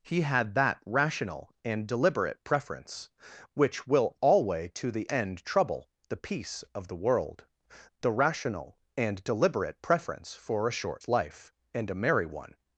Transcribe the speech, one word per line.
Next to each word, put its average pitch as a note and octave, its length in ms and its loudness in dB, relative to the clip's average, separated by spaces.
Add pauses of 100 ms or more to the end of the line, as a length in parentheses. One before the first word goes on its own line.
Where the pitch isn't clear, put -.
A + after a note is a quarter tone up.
He E3+ 180 0
had B2 340 0
that C3 300 2
rational A2 680 -2 (100)
and G#2+ 240 -2
deliberate A#2+ 560 0
preference - 640 -4 (440)
which - 320 2
will B2 360 2
alway G#2 480 4
to B2 220 -4
the A2 200 -4
end F#2+ 340 -2
trouble - 420 0 (220)
the G#2 80 -4
peace - 460 -8 (100)
of F#2+ 140 -8
the F#2 80 -8
world, F2 500 0 (560)
the B2 100 2
rational A2 680 0 (200)
and G#2 280 -2
deliberate A2+ 580 0
preference - 540 -2
for A2 320 -2
a A#2+ 40 0
short - 360 -6
life A2 440 -2 (220)
and A2+ 180 -4
a F2+ 40 -4
merry A2 300 0
one. D2+ 300 -12 (240)